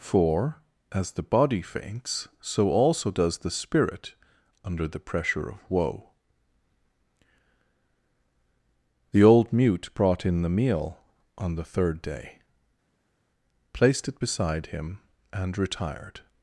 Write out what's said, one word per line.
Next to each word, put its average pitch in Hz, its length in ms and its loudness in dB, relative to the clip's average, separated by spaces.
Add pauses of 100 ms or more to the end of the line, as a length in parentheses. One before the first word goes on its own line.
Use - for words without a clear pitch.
For, 92 560 0 (340)
as 95 200 -4
the 90 120 -8
body 123 380 2
faints, - 640 -10 (140)
so - 280 0
also 113 420 2
does 85 260 0
the - 140 -6
spirit - 640 -4 (500)
under 82 220 -4
the - 120 -8
pressure - 480 -4
of - 120 -14 (100)
woe. 87 400 -2 (3000)
The 101 120 6
old 113 300 8
mute 113 400 2
brought 92 320 2
in 87 160 0
the 85 80 -2
meal 87 500 -2 (380)
on 87 160 -4
the 82 100 -6
third 85 380 -2
day, - 380 -12 (1300)
placed - 340 2
it - 140 -8
beside 80 480 -2
him, 80 340 -10 (320)
and 95 240 -4
retired. 92 640 -6 (200)